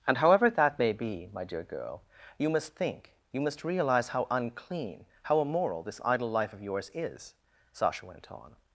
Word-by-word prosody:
"And 130 +1 +5
however 190 - +8
that 145 -10 +4
may 115 -3 +4
be, 105 -5 -7
my 90 -2 -6
dear 90 - -7
girl, - - -9 0.4
you 155 - +1
must 155 -1 -1
think, - - -4 0.2
you 135 - -3
must 150 +1 -2
realize 140 -8 +2
how 125 - -1
unclean, 125 +8 -4 0.2
how 150 +1 +3
immoral 150 - -1
this 105 +3 -11
idle 125 -1 +2
life 110 -1 0
of 100 0 -16
yours 100 -1 -5
is," - - -7 0.4
Sasha - - -1
went - - -18
on. - - -17
125 Hz, 185 wpm, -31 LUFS, 110-155 Hz, 0.4 s, however